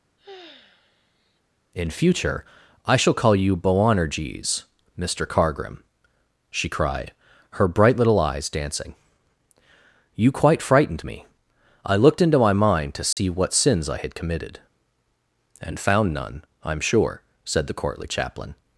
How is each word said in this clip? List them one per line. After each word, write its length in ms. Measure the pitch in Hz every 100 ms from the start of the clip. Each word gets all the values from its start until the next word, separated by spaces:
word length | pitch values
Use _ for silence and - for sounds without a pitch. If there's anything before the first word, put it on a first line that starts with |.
| _ _ - 381 339 262 _ _ _ _ _ _ _ _ _ _ _ 95
'In 140 | 82
future 560 | - 170 175 76 - - - _ _ -
I 100 | 131
shall 180 | -
call 220 | 139 117 101
you 200 | 95 92
Boanerges, 1080 | 95 92 110 101 80 - 71 50 - - - _ _ -
Mister 300 | 87 - -
Cargrim,' 580 | - 80 73 53 - _ _ _ _ _ _ _
she 180 | - -
cried, 440 | - 73 67 - _ _ _ _
her 180 | - 95
bright 280 | 87 110 123
little 220 | 113 104
eyes 300 | 76 67 -
dancing. 480 | 80 73 - - - _ _ _ _ _ _ _ _ _ _ _
'You 180 | - 120
quite 300 | - 151 160
frightened 420 | - 131 151 82
me. 220 | 64 55 - _ _ _ _ _
I 120 | - 98
looked 240 | 135 -
into 180 | 170 147
my 140 | 110
mind 420 | 98 107 85 76
to 100 | -
see 240 | 76 - 92
what 240 | 87 90
sins 360 | - 147 98 73
I 100 | 64
had 160 | 73
committed.' 440 | - 82 82 58 - _ _ _ _ _ _ _ _ _ _
'And 180 | - 85
found 340 | - 101 104
none, 320 | 73 55 67 _ _
I'm 180 | - 78
sure,' 400 | - 113 73 - _ _
said 220 | - - 73
the 100 | -
courtly 300 | 73 - -
chaplain. 480 | - 62 - - 73 _